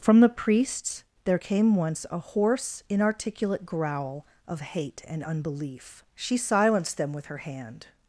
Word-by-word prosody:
From 220 0 +9
the 240 0 +11
priests 230 +2 0 0.2
there 185 -2 +4
came 205 +4 +3
once 160 -4 -1
a 175 - -5
hoarse, 220 +9 0
inarticulate 210 -1 -1
growl 145 -4 -4 0.2
of 170 -3 -7
hate 145 -2 -7
and 160 -2 -6
unbelief. 150 -4 -7
She 250 - -1
silenced 215 -6 +3
them 145 -2 -2
with 145 -1 -10
her 145 - -9
hand. 135 -6 -12
175 Hz, 150 wpm, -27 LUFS, 150-215 Hz, 0.2 s, the